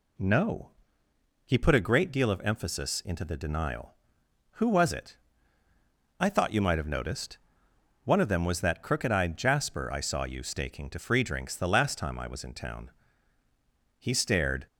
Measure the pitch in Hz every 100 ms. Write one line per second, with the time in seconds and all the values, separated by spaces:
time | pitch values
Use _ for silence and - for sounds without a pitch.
0 | _ - 95 113 220 - - _ _ _
1 | _ _ _ _ _ 127 - 139 90 123
2 | 185 135 120 98 104 110 101 - 69 -
3 | - 85 82 76 78 78 78 57 - _
4 | _ _ _ _ _ - 233 185 165 71
5 | - - _ _ _ _ _ _ _ _
6 | _ _ 190 - - 107 95 82 76 67
7 | 65 120 - - _ _ _ _ _ _
8 | 117 185 139 87 87 85 87 82 - 151
9 | 135 98 87 80 127 143 - - 64 71
10 | - 71 65 65 - - 65 - 71 -
11 | - 120 117 65 65 - 90 107 143 -
12 | 73 62 60 62 64 60 60 57 58 _
13 | _ _ _ _ _ _ _ _ _ _
14 | 135 117 - 95 69 67 -